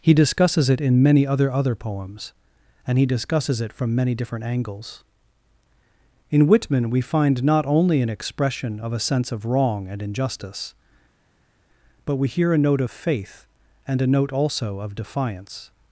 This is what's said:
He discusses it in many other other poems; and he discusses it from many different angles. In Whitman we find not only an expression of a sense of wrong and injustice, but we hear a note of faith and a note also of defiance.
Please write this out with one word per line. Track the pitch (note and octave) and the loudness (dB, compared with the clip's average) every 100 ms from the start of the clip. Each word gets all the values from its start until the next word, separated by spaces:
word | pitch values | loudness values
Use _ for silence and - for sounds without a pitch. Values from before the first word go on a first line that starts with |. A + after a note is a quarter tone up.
He | - | 6
discusses | D#3 D3 - F3+ F3 C3 | 6 4 2 2 2 0
it | C3+ | 2
in | C#3 B2 | 4 4
many | C#3 D3 C#3 | 6 6 4
other | C#3 C#3 | 0 0
other | B2+ C3 | 0 -2
poems; | A2+ A2+ G2 F#2+ G#2 - _ _ _ _ _ - | -4 -6 -8 -10 -14 -18 _ _ _ _ _ -2
and | B2+ | 0
he | |
discusses | C3 B2 - D#3+ - A#2 | 2 -2 -2 -2 -2 -4
it | A2+ | -4
from | - A#2+ | -4 -2
many | A#2 B2+ | 0 0
different | A#2+ A#2+ A#2 | -2 -6 -6
angles. | A#2 B2 A2+ G2+ A2+ - _ _ _ _ _ _ _ _ _ _ _ _ _ | -4 -4 -4 -10 -16 -18 _ _ _ _ _ _ _ _ _ _ _ _ _
In | D3 D3+ | 4 6
Whitman | A3+ - C3+ A#2 | 4 4 -2 0
we | B2+ | -2
find | B2 D#3 D3 B2+ | 0 0 2 2
not | C#3 D#3 C#3 | 2 2 2
only | D3+ F3+ D3+ | 2 4 2
an | A#2+ | 0
expression | G#2+ - - C3+ - A#2+ G#2+ | -4 -10 -4 -4 -4 -8 -6
of | A2+ | -6
a | A#2 | -6
sense | - C3 A#2+ | -2 -2 -2
of | A2 | -6
wrong | A2+ C3 C3 G#2 F#2+ | -2 0 0 -2 -8
and | G2+ | -8
injustice, | G#2 G#2 C3 - F#2+ - - _ _ _ _ _ _ _ _ _ _ _ _ _ | -6 -4 -6 -6 -12 -12 -14 _ _ _ _ _ _ _ _ _ _ _ _ _
but | - | -6
we | C#3 C3+ | -2 -2
hear | - E3+ | 0 2
a | D#3+ | 4
note | C#3+ C#3 | 2 2
of | B2+ | -2
faith | - - B2+ F#2 - _ _ _ _ - | -4 -4 -4 -6 -18 _ _ _ _ -4
and | C3 | 0
a | C3 | 2
note | C#3 C#3 | 2 0
also | C3+ D3 - A2 G2 | 0 -2 -2 -6 -6
of | G#2 | -8
defiance. | G2+ G2+ - B2+ F#2 G2 - - _ _ | -10 -8 -4 -4 -6 -14 -20 -20 _ _